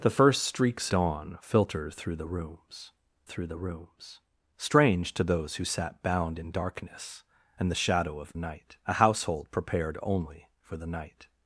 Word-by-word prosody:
The 120 - +5
first 135 +4 +7
streaks 125 -2 +1
dawn 85 -6 0
filtered 75 -1 +1
through 85 +1 -6
the 80 -1 -8
rooms 80 -1 -10 0.3
through 90 - -7
the 80 - -9
rooms, 85 -1 -11 0.4
strange 110 - +5
to - - +2
those 80 -4 -1
who - - -4
sat - - -3
bound 85 -3 0
in 80 0 -10
darkness - - -7 0.4
and 90 -1 +1
the - - -2
shadow 85 -4 +1
of 75 +3 -13
night, 80 -3 -9
a - - +1
household 110 -9 +3
prepared 80 -3 -2
only 85 -4 -3
for - - -11
the 80 +1 -11
night. 80 -2 -9
85 Hz, 160 wpm, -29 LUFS, 80-90 Hz, 0.4 s, first